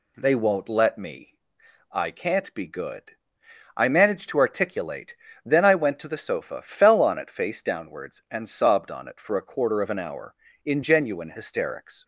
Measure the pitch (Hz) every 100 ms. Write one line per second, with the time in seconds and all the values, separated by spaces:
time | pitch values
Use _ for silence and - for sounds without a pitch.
0 | _ - 135 131 107 98 95 110 110 -
1 | 90 67 - _ _ _ _ _ _ 95
2 | 85 80 - 92 - - 82 87 78 -
3 | - _ _ _ _ - - - 123 151
4 | 208 185 - 151 127 - 185 104 82 69
5 | - - - - 117 156 196 190 147 139
6 | 151 151 - 90 - 65 - - 208 220
7 | 120 80 - - 95 113 - 85 78 76
8 | 69 - _ 110 110 - 120 101 80 69
9 | 65 - - 98 - - 117 107 101 98
10 | 82 71 58 _ _ _ 147 143 131 156
11 | 127 90 82 92 - - 76 53 - -